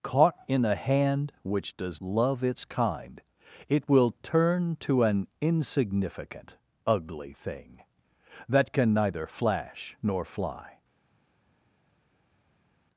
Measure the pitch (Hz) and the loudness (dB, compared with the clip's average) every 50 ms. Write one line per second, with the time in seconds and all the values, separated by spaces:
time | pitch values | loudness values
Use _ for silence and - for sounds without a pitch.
0 | - - - 135 156 175 - - - - 135 131 120 110 101 - - 131 135 139 | -8 -2 4 6 6 6 4 -2 -4 0 2 2 4 2 2 0 2 2 2 2
1 | 143 139 139 139 143 143 _ _ _ 95 104 101 - - - - 92 90 85 - | 2 2 0 0 -2 -4 _ _ _ -2 -2 -2 -2 -4 -8 -6 -6 -6 -6 -6
2 | 92 92 98 110 120 135 135 120 127 127 123 - - _ - - 120 107 82 - | -6 -2 0 2 2 2 0 0 -2 -2 -2 -4 -12 _ -2 0 0 0 -2 -4
3 | - - - - _ _ _ _ _ - - - - _ 143 151 - - 143 131 | -10 -16 -18 -20 _ _ _ _ _ -20 -20 -20 -4 _ -2 -2 2 4 6 6
4 | 123 117 - _ - - - 165 165 170 175 180 175 170 160 - - - 139 127 | 6 4 2 _ -10 -2 0 2 2 2 0 0 -2 -2 -4 -4 -2 0 2 4
5 | 117 110 104 98 92 _ _ _ 147 160 170 160 139 - - 147 123 101 98 101 | 4 2 2 0 -2 _ _ _ 0 0 2 0 0 0 0 -2 -2 0 0 -2
6 | 98 85 - - 71 - - - - - - _ _ _ _ _ _ - 110 95 | -2 -2 -6 -10 -12 -12 -14 -16 -16 -18 -20 _ _ _ _ _ _ 0 0 0
7 | 80 80 80 76 71 71 71 - - 98 80 67 - - 60 - - _ _ _ | -2 -8 -10 -10 -10 -12 -14 -10 -10 -10 -10 -10 -14 -20 -20 -20 -20 _ _ _
8 | _ _ _ _ _ _ - - - - 123 135 135 - - 139 123 113 107 107 | _ _ _ _ _ _ -20 -20 -8 0 0 0 0 2 0 2 2 4 4 2
9 | 107 101 87 82 80 - - - 120 110 98 85 67 - - - - - - _ | 2 0 -2 -4 -8 -8 -6 -2 0 0 0 0 -6 -10 -14 -16 -18 -18 -12 _
10 | - 104 95 92 82 - - - 95 80 69 - - - - _ _ _ _ _ | -4 -2 -2 -2 -4 -6 -6 -6 -6 -4 -6 -10 -16 -20 -20 _ _ _ _ _
11 | _ _ _ _ _ _ _ _ _ _ _ _ _ _ _ _ _ _ _ _ | _ _ _ _ _ _ _ _ _ _ _ _ _ _ _ _ _ _ _ _
12 | _ _ _ _ _ _ _ _ _ _ _ _ _ _ _ _ _ _ _ | _ _ _ _ _ _ _ _ _ _ _ _ _ _ _ _ _ _ _